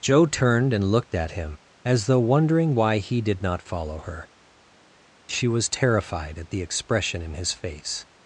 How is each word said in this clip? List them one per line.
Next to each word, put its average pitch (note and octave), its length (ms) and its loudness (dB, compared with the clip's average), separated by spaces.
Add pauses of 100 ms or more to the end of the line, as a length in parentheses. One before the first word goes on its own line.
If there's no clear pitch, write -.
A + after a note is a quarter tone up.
Joe C#3+ 240 6
turned B2 480 2
and G2 160 0
looked A#2 240 0
at E2 180 -2
him, D#2 280 -8 (240)
as B2 240 0
though B2+ 140 4
wondering D#3 520 2
why A2 260 2
he A#2+ 220 -2
did G2+ 220 -2
not F2+ 180 -2
follow D#2 380 -8
her. E2 300 -12 (1000)
She - 220 -2
was A#2 180 0
terrified E2+ 720 0
at E2 140 -12
the F#2+ 120 -4
expression - 600 -4
in D#2+ 100 -8
his F2 200 -6
face. - 540 -10 (180)